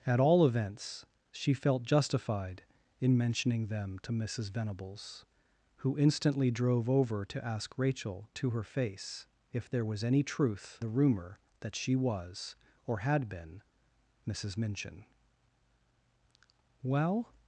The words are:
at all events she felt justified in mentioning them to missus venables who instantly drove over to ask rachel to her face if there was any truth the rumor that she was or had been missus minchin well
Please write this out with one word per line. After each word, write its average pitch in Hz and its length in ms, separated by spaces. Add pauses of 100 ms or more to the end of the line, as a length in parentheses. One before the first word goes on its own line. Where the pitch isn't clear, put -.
at 123 140
all 160 260
events 110 600 (260)
she - 220
felt 131 300
justified 110 800 (360)
in 127 180
mentioning 117 500
them 101 340
to - 100
missus 110 360
venables 101 800 (520)
who 135 200
instantly 143 520
drove 120 380
over 120 380
to 127 180
ask 113 320
rachel 117 580
to 131 160
her 113 140
face - 600 (260)
if 120 160
there 120 160
was 107 180
any 127 200
truth - 580
the 117 80
rumor 110 500 (220)
that 107 140
she - 200
was 101 600 (320)
or 113 120
had 131 300
been 87 340 (600)
missus 104 320
minchin 104 480 (1800)
well 160 480 (180)